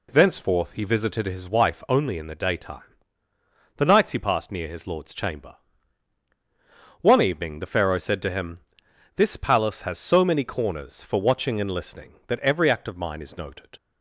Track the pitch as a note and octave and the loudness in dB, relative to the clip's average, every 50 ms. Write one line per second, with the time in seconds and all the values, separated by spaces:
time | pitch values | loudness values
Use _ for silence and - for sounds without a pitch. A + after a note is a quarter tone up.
0 | _ - - C#3 F#3 F#3+ - - - G2 F#2 F2 E2+ - - - G#2 G2 A2+ G#2+ | _ 2 6 6 6 6 4 -2 0 0 0 0 0 -2 -6 -8 -2 0 0 0
1 | G#2+ G#2+ - A#2 G#2 F#2+ F#2 F#2 F2+ F2+ G2+ A2+ A2+ F2+ - - - - B2+ C#3 | 0 -2 -2 -2 -4 -4 -6 -6 -6 -2 2 4 4 2 2 -4 -4 0 0 0
2 | D3+ C3 F#2+ E2 D#2 D#2 D#2 - F#2+ F#2 F2 - - - D#2 - - _ _ _ | 0 -2 -6 -6 -8 -10 -8 -4 -2 -2 -2 -4 -8 -14 -16 -16 -16 _ _ _
3 | _ _ _ _ _ _ _ _ _ _ _ _ _ _ _ - C#3+ D3+ G3 G#3+ | _ _ _ _ _ _ _ _ _ _ _ _ _ _ _ 0 4 6 6 6
4 | - - - B2+ - G2+ F#2 E2 - - G2+ F2+ E2 D#2 E2 E2+ - - E2+ D#2 | 6 2 -4 -2 0 0 -2 -2 -2 -6 -6 -6 -6 -6 -8 -10 -6 -6 -6 -6
5 | - - - - - F#2 D#2 D2+ D2 D#2+ - _ _ _ _ _ _ _ _ _ | -8 -10 -10 -6 -6 -6 -6 -8 -14 -20 -20 _ _ _ _ _ _ _ _ _
6 | _ _ _ _ _ _ _ _ _ _ _ _ _ _ _ - - - - _ | _ _ _ _ _ _ _ _ _ _ _ _ _ _ _ -20 -20 -20 -20 _
7 | - F#3 B3 A#3+ C3 F#2+ F2 - E2+ D#2+ D2+ D2+ F2+ - - A2+ G2+ F#2+ F#2 F#2 | 4 6 6 6 4 0 0 -4 -6 -8 -6 -8 -10 -2 0 2 2 4 2 0
8 | - - G#2 F#2+ - F#2+ F2+ F#2+ F2+ E2 E2+ - _ _ _ _ _ _ _ _ | 0 -2 -2 -2 -2 -4 -4 -4 -6 -6 -10 -14 _ _ _ _ _ _ _ _
9 | _ _ _ - F#3+ - - - - - C3+ A2+ A2 G#2+ - - - F#2+ F2+ - | _ _ _ 0 2 2 2 -4 0 2 2 2 2 0 -4 -4 -8 -6 -4 -4
10 | - - E3 F#3 F#3 F3+ E3 D3 B2+ - - - A#2 G2+ E2+ D2+ C#2 C#2+ - - | 0 4 4 4 6 4 2 0 -2 -2 -2 -2 -2 -2 -2 -4 -10 -10 -12 -14
11 | - - - G2+ F#2+ A#2+ B2+ - - C#3 A2+ G#2 G#2 G2 F#2 F2+ - - - - | -6 -2 -2 2 2 2 2 2 -2 -4 -2 -2 -2 -2 -2 -4 -4 -6 -12 -12
12 | - - - _ _ - A#2+ A#2 - C3+ D3 E3 E3+ D3 A#2+ - _ A2+ F#2 F2 | -16 -20 -20 _ _ -6 -6 0 0 0 2 4 2 2 2 0 _ -10 -6 -6
13 | F2+ D#2+ D2+ D#2 D2+ C#2+ - - D#2+ C#2+ C#2 - - _ - - _ _ _ _ | -6 -6 -6 -8 -10 -10 -10 -10 -10 -10 -12 -16 -20 _ -20 -20 _ _ _ _